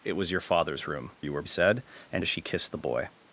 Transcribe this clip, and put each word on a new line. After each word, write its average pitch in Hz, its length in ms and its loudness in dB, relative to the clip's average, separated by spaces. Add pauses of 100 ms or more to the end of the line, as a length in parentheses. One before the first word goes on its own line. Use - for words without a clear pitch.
"It - 100 -2
was 87 180 0
your 90 100 2
father's 80 460 2
room 71 340 -6
you 73 120 -6
were 71 140 -4
said, 104 360 4 (300)
and 90 120 -2
as 85 80 0
she - 140 -2
kissed - 300 -2
the - 60 -8
boy. 65 320 -2 (240)